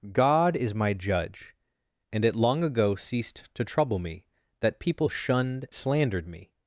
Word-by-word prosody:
God 155 - +5
is 120 -4 -2
my 105 -1 +1
judge, 95 -3 -4 0.6
and 110 0 -2
it 115 - +4
long 120 +8 +2
ago 110 -10 +2
ceased 120 +3 -7
to 120 - -4
trouble 120 -4 +1
me 85 -2 -9 0.3
that - - 0
people 160 -3 0
shunned 130 0 -1
slandered 135 - 0
me." 85 - -16
120 Hz, 155 wpm, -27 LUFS, 100-135 Hz, 0.6 s, God